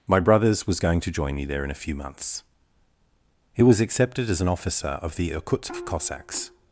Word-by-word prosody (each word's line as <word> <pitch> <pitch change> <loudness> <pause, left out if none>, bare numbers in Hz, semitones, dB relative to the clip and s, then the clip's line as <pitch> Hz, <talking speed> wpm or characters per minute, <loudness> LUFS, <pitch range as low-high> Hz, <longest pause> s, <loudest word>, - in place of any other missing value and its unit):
My 95 -1 +6
brothers 110 +2 +5
was 90 -4 0
going 85 -1 +2
to 90 - -4
join 70 -3 -3
me 70 0 -5
there 70 0 -4
in 70 - -5
a 70 - -6
few 80 - -7
months; 70 -1 -8 1.1
he 120 - +5
was 120 -3 +8
accepted 125 +1 +1
as 95 - 0
an 90 - +1
officer 90 -1 -2
of 80 -2 -7
the 85 -2 -2
Irkutsk 350 - -5
Cossacks. 380 0 -5
90 Hz, 195 wpm, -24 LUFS, 80-115 Hz, 1.1 s, was